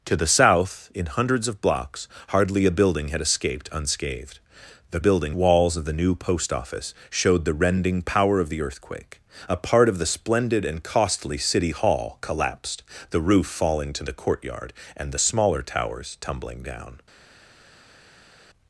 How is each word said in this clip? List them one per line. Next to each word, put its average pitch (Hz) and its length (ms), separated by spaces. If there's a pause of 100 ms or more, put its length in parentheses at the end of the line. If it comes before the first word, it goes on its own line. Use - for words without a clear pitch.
To 107 100
the 82 120
south, 98 640
in 92 120
hundreds 120 420
of 113 140
blocks, 71 460 (220)
hardly 98 360
a 92 60
building 82 380
had 78 120
escaped - 500
unscathed. 73 680 (500)
The 87 100
building 85 380
walls 87 440
of 78 80
the 78 100
new 87 200
Post - 380
Office - 420 (140)
showed 90 360
the 80 100
rending 90 480
power 101 380
of 78 80
the 80 120
earthquake. - 600 (260)
A 90 80
part 117 320
of 95 100
the 82 80
splendid 113 580
and 80 180
costly 98 560
City 87 320
Hall 69 500
collapsed, - 600 (280)
the 85 100
roof 90 260
falling 76 480
to - 100
the - 80
courtyard 60 600 (240)
and 73 140
the - 80
smaller 98 460
towers 58 580
tumbling 62 420
down. 62 380 (1700)